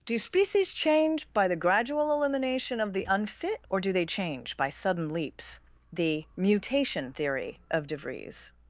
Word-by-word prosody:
Do 230 0 -1
species 385 - +3
change 310 0 +3
by 205 -3 +4
the 175 -2 -2
gradual 240 - +3
elimination 265 -4 0
of 210 -1 -1
the 190 0 -3
unfit, 210 - -1
or 195 - +1
do 195 0 -1
they 180 -2 +2
change 160 -9 -4
by 135 -1 +1
sudden 165 -1 0
leaps, 145 - -2 0.3
the 155 -2 0
"mutation" 205 - +1
theory 140 -1 -3
of 155 -3 -1
de 155 - -5
Vries? 140 - -4
195 Hz, 160 wpm, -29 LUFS, -, 0.3 s, by